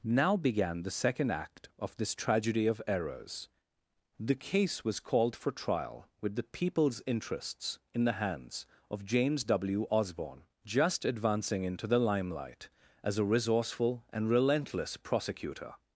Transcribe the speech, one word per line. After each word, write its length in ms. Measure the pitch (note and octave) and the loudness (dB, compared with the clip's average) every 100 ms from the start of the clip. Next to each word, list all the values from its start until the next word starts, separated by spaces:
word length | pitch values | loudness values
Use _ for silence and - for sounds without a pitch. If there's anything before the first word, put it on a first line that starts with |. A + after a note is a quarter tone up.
Now 320 | A2+ B2 E3 | 2 4 4
began 460 | G3+ D3 G#2 F2 E2+ | 4 2 2 0 0
the 160 | F#2 - | -4 0
second 320 | B2 B2+ C3 | 0 2 0
act 400 | D#2+ D#2 - - _ | 0 -4 -16 -20 _
of 180 | G2+ | -8
this 200 | - A2 | -4 -6
tragedy 500 | - - A2+ A2 A2 | -2 2 2 2 2
of 160 | A2 G#2+ - | 0 0 -2
errors. 640 | F#2+ D#2 B1+ G1+ - - _ _ _ _ _ _ - | -2 -2 -8 -12 -14 -16 _ _ _ _ _ _ -8
The 140 | A2+ | -2
case 500 | C3 - G3 F#3+ - | -2 0 0 0 0
was 160 | A2+ G2+ | -2 -4
called 360 | - B2 A#2+ | 0 2 2
for 160 | - - | 0 -6
trial 560 | - - F2 B1 - - _ | -4 -2 -2 -2 -10 -18 _
with 140 | G#2 | -4
the 80 | G#2 | -4
People's 600 | A#2+ - F3+ E3 D3 A#2 | -8 -4 -2 2 2 0
interests 720 | - A2+ - F#2+ - - - - _ | -2 -4 -2 -6 -6 -10 -10 -10 _
in 120 | A#2+ | 0
the 120 | A#2+ G2+ | 0 2
hands 480 | G#2 D2 A#1+ - - _ _ | -2 -4 -8 -14 -14 _ _
of 160 | G#2 | -8
James 380 | G2 A#2+ C3 D3 | 0 2 2 0
W. 420 | G#2+ G2 G2 G2+ A2 | 2 2 2 0 2
Osborne, 520 | A2 G2 F2 D2+ C2 - _ | 2 0 -4 -8 -10 -20 _
just 400 | G2 A2+ E3+ - | -2 2 2 2
advancing 580 | - A#2 A2 G#2+ - G2 | -2 0 0 0 0 0
into 220 | F#2 F#2 | 0 -4
the 140 | G#2+ A#2+ | 2 4
limelight 680 | A#2 G2+ F2+ D#2 C2 - - _ _ _ | 4 2 -2 -6 -8 -12 -20 _ _ _
as 160 | G#2 G2+ | -2 0
a 60 | |
resourceful 760 | G2+ A#2 A2+ A2+ A2+ - A#2+ B2 _ | 4 2 4 2 2 0 0 0 _
and 160 | G#2+ A2 | -2 2
relentless 720 | A#2+ C3+ D3+ C#3 F2+ D#2 - | 4 4 2 0 -4 -4 -8
prosecutor. 760 | - A#2 - F#2+ D#2+ C#2 B1 - _ | -2 -2 -2 -6 -8 -8 -12 -14 _